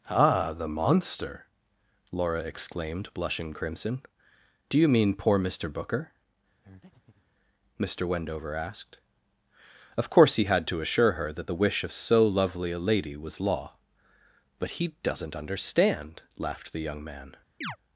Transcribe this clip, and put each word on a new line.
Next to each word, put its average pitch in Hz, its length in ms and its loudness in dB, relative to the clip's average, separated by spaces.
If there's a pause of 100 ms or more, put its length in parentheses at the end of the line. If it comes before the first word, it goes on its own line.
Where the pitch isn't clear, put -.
'Ah, 98 440 4
the 80 140 -4
monster!' 80 760 0 (640)
Laura 85 300 0
exclaimed, 80 720 -6
blushing 82 400 -4
crimson. 85 480 -4 (680)
'Do - 100 2
you 160 100 6
mean 110 280 6
poor 101 220 4
Mister 92 320 -2
Booker?' 120 420 -6 (1700)
Mister 95 280 -2
Wendover 80 480 -4
asked. - 440 -8 (1000)
'Of - 140 -4
course 160 260 8
he 107 80 2
had 90 240 2
to 85 120 -2
assure 107 320 4
her 78 200 -4
that 80 160 -8
the 87 80 -4
wish 95 300 0
of 82 80 -8
so 113 340 4
lovely 90 460 0
a 85 80 -4
lady 87 360 0
was 78 240 -10
law. 92 360 -2 (840)
But - 140 -4
he 170 160 -2 (140)
doesn't 76 340 -4
understand!' 82 840 0 (140)
laughed - 360 -6
the 80 100 -6
young 76 220 -6
man. 71 320 -14 (600)